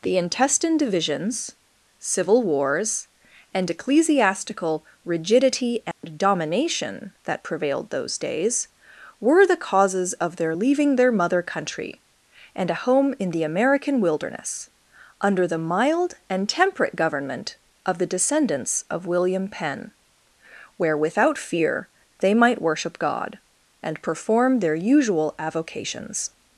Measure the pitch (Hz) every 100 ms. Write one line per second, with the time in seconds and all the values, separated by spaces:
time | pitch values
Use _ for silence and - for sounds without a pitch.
0 | 190 180 175 - 269 - 330 320 277 190
1 | 160 147 185 - - - _ _ _ _
2 | - - 175 240 208 139 139 147 214 -
3 | - _ _ - _ 190 180 170 - 285
4 | 320 285 202 196 - - 165 156 _ _
5 | 165 170 170 240 262 254 240 233 - -
6 | 170 151 196 190 156 180 330 - 123 98
7 | 190 _ - 151 - 156 147 139 - 135
8 | - - - - 202 233 - _ - -
9 | - _ 214 339 381 339 - 196 196 185
10 | 185 - 175 175 165 165 247 285 285 254
11 | 254 220 175 180 170 165 147 - - -
12 | _ _ _ - - - 175 165 247 262
13 | 277 - 185 165 156 170 254 277 294 269
14 | 180 151 - - - - - _ _ -
15 | - _ 202 185 175 165 165 180 269 330
16 | 349 - _ 190 202 - 381 - 175 -
17 | 160 147 139 123 - - _ _ - 175
18 | 175 185 - 302 254 139 - - - 165
19 | 170 175 180 190 190 - 160 139 - _
20 | _ _ _ _ - - - - 170 151
21 | 156 208 220 196 - 170 156 - 196 _
22 | _ _ 190 214 233 247 160 156 165 -
23 | 151 131 - - _ _ _ _ - 156
24 | - 160 - 226 254 254 170 156 196 294
25 | 233 165 151 - 160 160 160 - 143 120
26 | - - - _ _